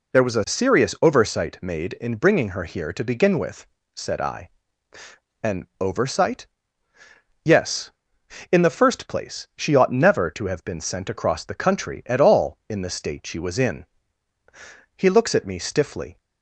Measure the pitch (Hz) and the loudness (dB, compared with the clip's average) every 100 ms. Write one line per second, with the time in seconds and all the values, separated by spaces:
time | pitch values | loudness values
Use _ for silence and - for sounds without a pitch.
0 | _ 131 123 113 98 - 254 202 104 - | _ 2 2 -2 -4 -2 2 4 2 4
1 | 156 139 104 104 82 - 90 80 87 - | 4 4 2 -2 -6 -6 -8 -6 -6 -6
2 | 117 110 180 208 107 92 85 95 76 - | -8 0 2 2 -2 -6 -8 -8 -8 -6
3 | 117 120 196 165 87 - - _ _ - | -6 0 2 2 -4 -10 -20 _ _ -12
4 | - 82 69 57 98 _ _ _ _ - | -6 -4 -4 -6 -16 _ _ _ _ -20
5 | - - _ _ 110 92 - _ 95 92 | -20 -20 _ _ -4 -4 -10 _ -4 -2
6 | 131 - 190 254 - _ _ _ _ _ | -2 0 -2 -2 -16 _ _ _ _ _
7 | - _ _ _ 151 151 - - - _ | -20 _ _ _ 4 4 4 -10 -10 _
8 | _ _ _ - - 175 165 - 262 - | _ _ _ -20 2 4 4 4 2 2
9 | - - - - - - - 139 - 127 | -6 -8 -6 -14 -16 -8 2 4 4 6
10 | 175 202 85 - 95 90 - 82 - 92 | 4 4 -2 -4 -6 -6 -8 -8 -8 -8
11 | 92 113 98 80 - - 185 196 - 69 | -8 -4 -2 -2 -8 -2 -2 -2 -6 -10
12 | - 127 170 175 69 - _ 104 90 - | -4 2 4 4 0 -8 _ -6 -6 -6
13 | - 71 - 85 87 90 127 69 - _ | -8 -8 -10 -8 -6 -2 -2 -4 -16 _
14 | _ _ _ _ _ - - - _ _ | _ _ _ _ _ -20 -20 -20 _ _
15 | 185 196 226 139 95 90 - - 143 - | 4 4 2 -2 -2 -8 -4 -2 -2 -6
16 | 71 - _ _ | -12 -14 _ _